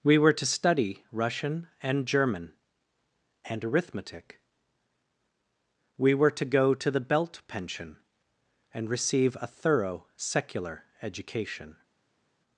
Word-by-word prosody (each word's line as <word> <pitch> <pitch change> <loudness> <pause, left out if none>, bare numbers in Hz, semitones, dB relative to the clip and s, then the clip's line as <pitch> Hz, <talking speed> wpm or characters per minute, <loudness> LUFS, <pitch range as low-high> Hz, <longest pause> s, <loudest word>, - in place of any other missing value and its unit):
We 150 +1 +8
were 155 0 +8
to 145 - -4
study 130 - +2
Russian 145 +9 -3
and 135 0 0
German 125 - +1 0.9
and 115 -1 -6
arithmetic. 115 - -4 1.6
We 135 +1 +5
were 150 +2 +5
to 150 - -4
go 135 -1 +4
to 145 - -1
the 140 - +1
belt 150 +6 -1
pension 85 -6 -9 0.8
and 110 -1 -6
receive 130 +2 +2
a 120 - -7
thorough 120 - 0
secular - - -4 0.2
education. 75 +1 -8
130 Hz, 110 wpm, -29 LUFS, 115-145 Hz, 1.6 s, We